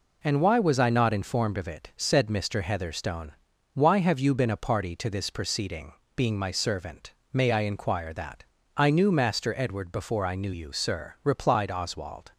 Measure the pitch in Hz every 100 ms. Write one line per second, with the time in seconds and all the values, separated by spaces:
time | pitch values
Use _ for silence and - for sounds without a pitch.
0 | _ _ 156 143 180 240 180 127 123 120
1 | 117 104 95 123 110 98 85 78 - -
2 | - 151 110 104 - 107 87 101 87 -
3 | - 85 78 - _ _ _ 135 151 202
4 | 175 139 139 127 120 104 - 110 92 85
5 | 113 98 - - 98 - 95 82 73 -
6 | _ - 120 104 95 - 120 98 92 -
7 | - _ _ 131 131 110 104 101 - 92
8 | 80 80 71 - - _ _ - 147 156
9 | 202 160 120 - 123 120 127 98 92 104
10 | - 110 92 95 98 90 76 - - 87
11 | - - 143 131 - 117 101 90 87 -
12 | 73 50 -